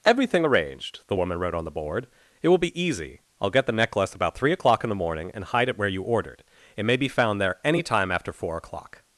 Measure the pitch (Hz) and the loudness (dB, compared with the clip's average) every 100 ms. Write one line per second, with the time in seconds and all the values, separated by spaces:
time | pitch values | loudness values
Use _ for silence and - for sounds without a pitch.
0 | 214 240 254 180 160 110 73 65 - - | 4 4 2 2 4 2 2 -8 -14 -16
1 | _ 98 90 87 90 82 80 76 76 98 | _ -2 0 -2 -2 -4 -6 -8 -6 -6
2 | 127 _ _ _ 165 180 175 170 175 107 | -8 _ _ _ 2 4 2 -4 -4 -4
3 | 71 - _ _ 98 127 131 113 113 104 | -8 -16 _ _ 0 2 2 0 0 2
4 | 95 - 87 - 135 180 127 113 117 98 | -2 0 -4 0 -2 2 4 4 0 -2
5 | 85 78 87 107 92 120 127 120 101 95 | -2 -4 -8 -12 -2 0 0 0 -2 -2
6 | 95 113 85 62 _ _ - - 107 123 | -2 -2 -2 -16 _ _ -16 -4 0 0
7 | 139 - 113 101 98 - 147 165 - 110 | 0 2 2 2 0 0 0 0 2 0
8 | 92 87 - - 90 82 - 82 - - | 2 -2 -4 -8 -6 -6 -10 -16 -16 -20
9 | _ | _